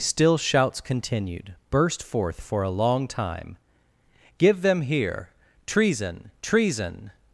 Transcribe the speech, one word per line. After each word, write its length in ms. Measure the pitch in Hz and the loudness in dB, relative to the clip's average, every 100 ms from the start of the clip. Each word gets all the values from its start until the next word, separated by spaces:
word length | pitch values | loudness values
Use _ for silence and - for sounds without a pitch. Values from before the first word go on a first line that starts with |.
Still 380 | - - 160 160 | -4 4 4 4
shouts 420 | - 139 131 - | 2 2 2 -2
continued 720 | - 131 - 113 95 85 - - _ | -6 -6 -2 -4 -4 -8 -14 -20 _
burst 320 | 135 170 - | 2 2 -2
forth 400 | - 120 90 - | -4 -2 -2 -4
for 220 | - 104 | -4 -2
a 80 | 95 | -2
long 360 | 92 117 127 135 | 0 0 0 -2
time, 520 | - 95 85 80 90 _ _ _ _ _ _ _ _ | -6 -6 -6 -12 -18 _ _ _ _ _ _ _ _
"Give 240 | 180 196 | 4 4
them 200 | 190 180 | 2 0
here! 480 | 131 151 98 - - _ _ _ - | 0 0 0 -4 -12 _ _ _ -2
Treason, 680 | 208 214 120 95 85 - _ | 2 2 2 -4 -8 -16 _
treason!" 720 | - 220 214 117 90 90 98 - _ | 0 2 2 0 -6 -8 -16 -20 _